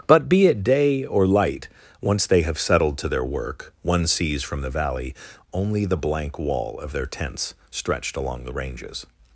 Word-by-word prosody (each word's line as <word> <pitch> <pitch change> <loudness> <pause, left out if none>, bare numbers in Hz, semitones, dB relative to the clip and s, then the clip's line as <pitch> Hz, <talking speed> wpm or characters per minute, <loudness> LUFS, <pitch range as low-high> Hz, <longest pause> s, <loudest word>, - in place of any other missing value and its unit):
But 155 0 +8
be 190 +1 +7
it 100 - +2
day 135 +2 +3
or 95 - +3
light, 100 0 +2 0.3
once 100 -1 +2
they 90 - +5
have 80 -2 -3
settled 75 -2 +3
to - - -3
their - - -1
work, 65 - -7
one 85 -1 +1
sees 75 -4 +2
from 75 - -6
the 65 - -5
valley 65 0 -4 0.4
only 105 +2 -1
the 95 -1 0
blank 75 0 -4
wall - - -3
of - - -9
their - - -4
tents - - -5 0.2
stretched - - -3
along 60 -2 -6
the 60 - -9
ranges. 65 -2 -8
85 Hz, 185 wpm, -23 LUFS, 70-105 Hz, 0.4 s, But